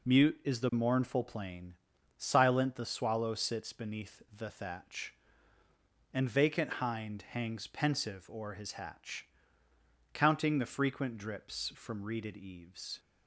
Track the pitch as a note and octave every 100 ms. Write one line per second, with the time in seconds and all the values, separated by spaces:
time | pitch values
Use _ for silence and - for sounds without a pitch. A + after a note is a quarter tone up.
0 | B2+ C3 D3 - C#3+ A#2+ B2 A#2+ A#2 B2+
1 | B2 B2+ A#2+ A2 F#2+ F2+ F2+ F2 _ _
2 | _ _ - C3+ C3 B2+ C3 B2+ A#2 -
3 | A#2 A2+ A2+ A2 - A2+ - - A2 G#2+
4 | G2+ - - G#2 - - G2 F2+ - -
5 | - _ _ _ _ _ _ _ _ _
6 | _ C3+ C3 A#2 D#3 D3+ C#3+ - B2 A2+
7 | A2 G#2 - A#2+ A#2 A2 - - D3+ C#3
8 | A2 F#2+ - A2 G#2+ G2 G#2 - E2+ -
9 | - - - _ _ _ _ _ _ _
10 | _ - D3+ D#3 D3+ D3 A#2 - C#3 -
11 | C3 A2 G#2 G#2 - - - - - G#2+
12 | G2+ A2+ G#2+ F2 F#2+ F2+ E2+ - - -
13 | _ _